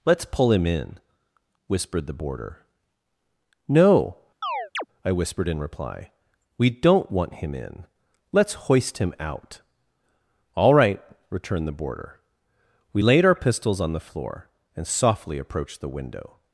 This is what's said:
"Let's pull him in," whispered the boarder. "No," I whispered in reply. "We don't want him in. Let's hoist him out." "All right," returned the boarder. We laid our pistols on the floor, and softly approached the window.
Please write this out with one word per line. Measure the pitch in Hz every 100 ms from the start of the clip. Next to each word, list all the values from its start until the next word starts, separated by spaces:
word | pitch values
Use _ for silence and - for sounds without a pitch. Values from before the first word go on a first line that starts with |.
"Let's | - 175
pull | - - 123
him | 101
in," | 85 82 57 92 _ _ _ _ _ _ _
whispered | 95 - 87 73
the |
boarder. | 71 73 64 52 - _ _ _ _ _ _ _ _ _ _ -
"No," | 143 190 160 55 - _ _ - - 208 - - _
I | -
whispered | 185 85 - 87
in | 78
reply. | 73 - 65 50 - _ _ _ _ -
"We | 123
don't | 120 165 190 -
want | 92 87 -
him | 80
in. | 67 50 - 90 _ _ _ _
Let's | 196 208 -
hoist | - 131 - -
him | 90 -
out." | 78 69 _ - _ _ _ _ _ _ _ _ _
"All | - 107
right," | 147 110 98 _ _ _
returned | 92 - 90 78
the | 73
boarder. | 71 58 - - _ _ _ _ _ _ _
We | 104
laid | 107 147
our | 185
pistols | 175 127 113 110 92
on | 82
the | 80 -
floor, | 78 64 - _ _ _ -
and | 95
softly | - 120 104 - 71
approached | 67 80 69 -
the | 71 69
window. | 65 50 - _ _